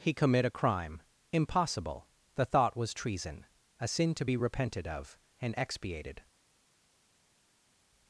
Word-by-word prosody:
He 160 - +3
commit 125 -4 +5
a - - +4
crime? 85 - 0 0.3
Impossible! 165 0 +1 0.3
the - - +3
thought - - +5
was 115 -2 -2
treason; 100 -9 -5 0.3
a - - -2
sin 165 -1 +2
to 150 - -2
be 130 -3 +2
repented 120 -5 -1
of 75 -4 -9 0.2
and 120 -2 -2
expiated. 85 -7 -5
120 Hz, 125 wpm, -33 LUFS, 95-145 Hz, 0.3 s, commit